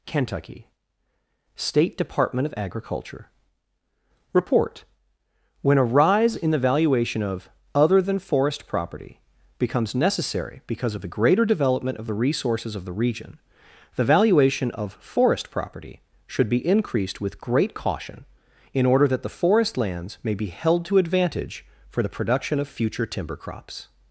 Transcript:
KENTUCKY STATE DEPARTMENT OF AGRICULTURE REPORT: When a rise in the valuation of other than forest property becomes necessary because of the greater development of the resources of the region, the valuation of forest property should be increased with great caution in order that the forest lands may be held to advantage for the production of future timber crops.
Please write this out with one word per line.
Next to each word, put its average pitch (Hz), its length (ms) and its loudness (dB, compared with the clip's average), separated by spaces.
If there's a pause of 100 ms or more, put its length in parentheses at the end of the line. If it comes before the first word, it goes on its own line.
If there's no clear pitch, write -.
KENTUCKY 113 600 -6 (880)
STATE - 420 0
DEPARTMENT 135 480 -2
OF 151 120 -6
AGRICULTURE - 720 -8 (1040)
REPORT: - 500 2 (800)
When 139 160 4
a 135 80 4
rise 190 500 4
in 160 160 0
the 156 60 2
valuation 127 640 2
of 98 280 -4 (240)
other 160 280 6
than 196 180 -2
forest 143 480 -2
property - 540 -6 (360)
becomes 120 380 0
necessary 123 720 -2
because 113 280 -4
of 95 80 -6
the 87 120 -10
greater 175 320 4
development 131 520 0
of 113 100 -10
the 110 80 -4
resources 117 600 -2
of 92 100 -8
the 92 80 -8
region, 113 460 -4 (580)
the 120 80 0
valuation 143 680 4
of 104 260 -8
forest - 540 0
property - 500 -8 (260)
should 113 220 0
be 123 160 0
increased 170 560 0
with 98 200 -4
great 135 340 0
caution - 500 -6 (480)
in 127 140 2
order 135 200 6
that 127 160 0
the - 120 -8
forest 208 420 0
lands 92 460 -4
may 110 100 -2
be 101 140 -4
held 170 380 0
to 202 120 0
advantage 175 680 -2 (220)
for - 140 -2
the 104 80 0
production 131 500 -2
of 143 100 -4
future 113 380 -4
timber 80 300 -8
crops. - 520 -14 (220)